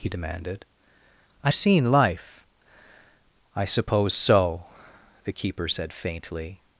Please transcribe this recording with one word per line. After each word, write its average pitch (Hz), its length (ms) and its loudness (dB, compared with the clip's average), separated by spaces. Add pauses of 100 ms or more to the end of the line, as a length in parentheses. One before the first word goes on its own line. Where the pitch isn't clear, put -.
he - 80 -6
demanded. 87 560 -8 (760)
"I 143 80 2
seen 165 380 4
life." 123 500 0 (1160)
"I 101 100 -2
suppose 104 480 2
so," 90 520 2 (580)
the - 80 -6
Keeper 87 360 -6
said 80 240 -4
faintly. 82 680 -10 (200)